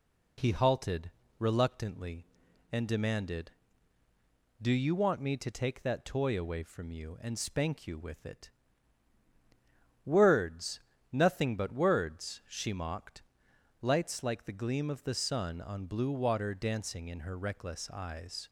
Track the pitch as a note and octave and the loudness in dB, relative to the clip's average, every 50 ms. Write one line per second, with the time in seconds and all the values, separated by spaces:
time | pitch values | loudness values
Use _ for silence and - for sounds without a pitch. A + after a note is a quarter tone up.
0 | _ _ _ _ _ _ _ - - A#2+ G2 - C3 C3 C3+ - - G#2 F2+ E2 | _ _ _ _ _ _ _ 0 0 0 2 4 4 4 4 2 0 -2 -2 -2
1 | E2 F2+ - _ _ _ _ _ A2+ A2 A2+ A#2 B2 B2+ - - A2+ G#2 F2+ F2+ | -4 -8 -16 _ _ _ _ _ 0 2 4 4 4 2 2 -4 -8 -8 -6 -8
2 | F2+ F2 E2+ E2+ - _ _ _ _ _ _ _ _ _ - A#2 A#2 G#2+ A2+ G#2+ | -8 -8 -8 -10 -14 _ _ _ _ _ _ _ _ _ -2 -2 0 0 0 2
3 | G#2+ A2 A2 G#2+ G2 F2 F2 E2 D#2+ - - _ _ _ _ _ _ _ _ _ | 2 2 0 0 -2 -2 -4 -6 -6 -10 -18 _ _ _ _ _ _ _ _ _
4 | _ _ _ _ _ _ _ _ _ _ _ _ G#2+ A#2 B2 B2+ C3 D3 E3+ F#3 | _ _ _ _ _ _ _ _ _ _ _ _ 0 2 2 2 2 0 2 2
5 | G#3 G3 E3+ - C3+ C#3 C#3 C3 - B2 - - B2+ C3 - - - C3 A#2 - | 2 2 2 0 -2 -2 -2 -2 -4 -8 -4 -2 -2 -2 -2 -2 -2 -2 -2 -2
6 | - - - C3 C#3 C3+ A2+ F#2 E2+ E2 E2+ E2 D#2+ - - - F2 E2+ E2 D#2+ | -4 -4 -2 0 0 2 0 0 -2 -2 -4 -4 -6 -8 -10 -10 -8 -8 -8 -8
7 | D#2 D#2 F2+ - - A#2 A#2 - - - - C#3+ C#3+ D#3+ C#3+ - - - E2 D#2 | -8 -10 -10 -8 -6 -6 -4 -4 -4 -2 0 0 0 0 -2 -4 -8 -10 -8 -8
8 | E2 E2 D#2+ - - G2+ - _ - - _ _ _ _ _ _ _ _ _ _ | -8 -10 -10 -10 -12 -14 -14 _ -18 -20 _ _ _ _ _ _ _ _ _ _
9 | _ _ _ _ _ _ _ _ _ _ - _ _ _ _ _ _ _ _ _ | _ _ _ _ _ _ _ _ _ _ -20 _ _ _ _ _ _ _ _ _
10 | _ C3 D3 G3 G#3 G3 D#3+ A2+ F2+ E2 E2 E2 - - - - - _ _ _ | _ 4 8 10 10 10 10 8 4 0 -4 -8 -10 -10 -10 -10 -16 _ _ _
11 | _ _ - C3 E3 F#3 - - D#3+ B2+ A2+ F#2 F#2+ G2 G#2+ B2+ E3 F#3+ F3+ A2+ | _ _ 4 6 6 6 6 4 0 0 2 0 -2 -2 0 2 4 4 4 4
12 | F2 D#2 D#2 - - - - - _ - - - - A#2 G2+ F2+ E2 E2 F2 - | 2 0 -4 -10 -12 -12 -12 -12 _ -14 -10 -6 -4 -4 -2 -2 -2 -4 -4 -6
13 | - - _ - - _ _ _ _ _ _ _ _ _ _ _ - A#2+ C#3 E3+ | -8 -14 _ -20 -20 _ _ _ _ _ _ _ _ _ _ _ 0 2 2 2
14 | E3+ - - - - A#2+ A#2 A2 - - G2+ F#2+ A#2 A#2 C3 C#3+ D3 D3 C#3+ B2+ | 2 -2 -8 -4 -2 -4 -4 -4 -6 -10 -8 -4 -2 -2 0 0 -2 -2 -4 -4
15 | _ C#3 A#2+ - - - C#3+ B2 F#2+ E2+ E2 E2+ - - G2+ G2 F#2+ F2+ G#2+ A2 | _ -4 -4 -2 -2 -2 -2 -2 -2 -2 -4 -6 -8 -8 -6 -8 -6 -4 -2 0
16 | B2 C3+ C#3+ B2+ B2+ B2 A2+ G#2 G#2 G#2 G2+ F#2+ - A2 A2 A2 - - - F2 | 0 0 0 0 2 2 2 2 0 -2 -2 -2 -2 -2 -2 -2 -4 -6 -8 -8
17 | E2+ E2+ E2+ E2 D#2 F#2+ F#2 F2+ F#2+ G2+ G2 - - F2+ D#2+ - - - - G2+ | -8 -8 -8 -8 -6 -6 -6 -4 -4 -4 -6 -4 -8 -8 -8 -8 -10 -10 -8 -8
18 | F#2 F2 E2 D#2+ F2 F2 - - - - | -8 -8 -8 -10 -10 -10 -10 -12 -10 -10